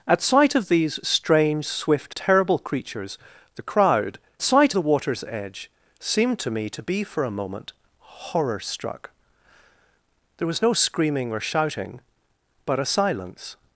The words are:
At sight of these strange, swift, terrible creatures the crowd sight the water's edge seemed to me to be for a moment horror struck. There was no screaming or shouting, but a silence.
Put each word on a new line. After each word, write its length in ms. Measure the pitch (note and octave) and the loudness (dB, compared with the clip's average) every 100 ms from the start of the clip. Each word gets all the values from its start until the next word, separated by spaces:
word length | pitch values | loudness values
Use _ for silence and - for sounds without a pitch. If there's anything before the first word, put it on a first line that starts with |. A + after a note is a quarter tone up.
| - | 2
At 140 | F3 | 0
sight 340 | - C4 D4 | 4 4 4
of 120 | C4+ G3 | 2 2
these 320 | E3+ D#3 - | 2 2 -4
strange, 600 | - - - D#3 D3+ D3+ | -2 -2 4 4 4 0
swift, 500 | D3 - - D3 - | -4 -6 0 0 0
terrible 440 | - - F#3+ F3+ E3+ | -6 2 2 4 -2
creatures 600 | - C3+ - A2 G2 - - - _ - | -2 -6 -4 -10 -10 -12 -20 -20 _ -14
the 60 | |
crowd 560 | - G#3+ F#3+ A#2 G#2 - _ _ | -2 4 4 4 0 -8 _ _
sight 340 | - C4 D4 | 2 6 6
the 100 | G3+ | 4
water's 420 | D3+ C#3+ - A#2 A2+ | 2 2 0 -6 -6
edge 420 | A2+ G2+ - - _ _ _ | -8 -8 -12 -18 _ _ _
seemed 400 | - G#3+ B3 A#3 | -4 0 2 0
to 120 | B2+ | -2
me 180 | A2 G#2+ | -4 -4
to 120 | - | -8
be 220 | A#2 F#3+ | -4 -4
for 200 | G3+ - | -4 -2
a 80 | B2+ | -2
moment 420 | G2+ G2 G2 - _ _ _ | -2 -6 -8 -12 _ _ _
horror 600 | - - - F3 C#3 G#2 | -20 -18 -4 -2 0 -4
struck. 500 | - - - - - _ _ _ _ _ _ _ _ _ _ _ _ _ | -8 -8 -8 -10 -16 _ _ _ _ _ _ _ _ _ _ _ _ _
There 100 | E3 | -4
was 140 | D#3 | 2
no 120 | A#3 | 2
screaming 580 | G3 - - D#3 C#3+ A#2+ | 2 0 2 0 0 -2
or 80 | A2 | -4
shouting, 600 | - D#3+ D#3 A#2 F#2+ B2 _ _ _ _ _ _ - | -2 0 0 -4 -8 -10 _ _ _ _ _ _ -4
but 140 | C3 | -2
a 60 | C3+ | 0
silence. 720 | - G3 A#2 F2+ - - - _ | 0 0 -2 -6 -12 -18 -18 _